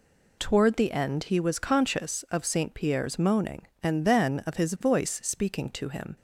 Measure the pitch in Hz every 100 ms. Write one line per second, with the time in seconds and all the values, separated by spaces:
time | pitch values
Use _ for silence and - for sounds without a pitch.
0 | _ _ _ _ - 208 220 226 214 143
1 | 135 143 - 180 170 160 - 277 262 -
2 | 156 - - 170 - 165 156 - 156 135
3 | 127 - 180 214 180 - - _ 165 156
4 | 165 240 139 139 - - 165 185 262 208
5 | - - - - 196 - 131 - 143 135
6 | - -